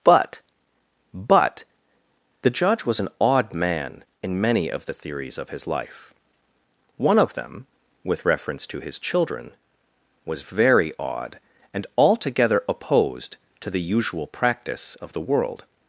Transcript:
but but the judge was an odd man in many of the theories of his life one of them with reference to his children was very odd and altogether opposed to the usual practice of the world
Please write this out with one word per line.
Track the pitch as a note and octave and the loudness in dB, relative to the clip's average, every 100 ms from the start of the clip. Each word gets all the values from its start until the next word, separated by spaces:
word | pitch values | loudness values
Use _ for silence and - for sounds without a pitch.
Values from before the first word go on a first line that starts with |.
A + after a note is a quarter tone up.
but | - D#3+ - - _ _ _ _ _ _ _ | 8 6 4 -10 _ _ _ _ _ _ _
but | F#2 G#2+ F#3+ C2 - - _ _ _ _ _ _ _ | -14 2 4 4 -4 -16 _ _ _ _ _ _ _
the | B2 | 0
judge | A#2+ F3+ A3 | 2 0 0
was | - A2+ | -2 -2
an | G2 _ | -4 _
odd | A2+ C3 G#2+ | 2 2 0
man | E2 F2 E2 C2+ - - _ | -2 -2 -2 -6 -12 -20 _
in | F#2+ F#2 | -4 0
many | A2 A2+ D#2+ | 2 2 0
of | C#2 - | -6 -8
the | |
theories | D#2 - C#2+ C2 C2+ | -10 -8 -8 -8 -8
of | C#2 | -8
his | C#2+ - | -8 -6
life | D2 A1+ - - _ _ _ _ _ _ _ _ - | -6 -6 -16 -20 _ _ _ _ _ _ _ _ -2
one | F#3 G#3+ | 2 4
of | - | 2
them | - A#1+ - C3+ _ _ _ | 0 -10 -14 -18 _ _ _
with | F2 E2+ F2 | -4 0 2
reference | D#2 - D2 - | 0 -2 -8 -8
to | E2 | -8
his | D2 - | -8 -8
children | - F3+ D#3+ - A2+ - _ _ _ _ _ _ - | -2 0 0 -4 -12 -20 _ _ _ _ _ _ -8
was | D#2 | -8
very | - F#2 B2 A#2+ D#2+ - | -6 2 4 4 2 -4
odd | C2+ A#1+ A#1+ - _ _ _ | -6 -6 -8 -14 _ _ _
and | G2 G2 - | -8 -4 4
altogether | D3 A3+ C#3 B2 A#2 G#2 - | 4 4 0 2 4 4 0
opposed | F2+ - C3+ D2+ B1+ - - _ _ | -6 2 2 2 -2 -12 -16 _ _
to | G#2 | -6
the | F#2 | -4
usual | F2 A2 A2 E2+ D2 | 0 0 0 -4 -8
practice | - B2 A#2+ - - - - | 0 0 0 -6 -8 -8 -10
of | E2+ | -10
the | - | -8
world | F2 C#3 B1 F#2 - _ | -2 0 0 -6 -16 _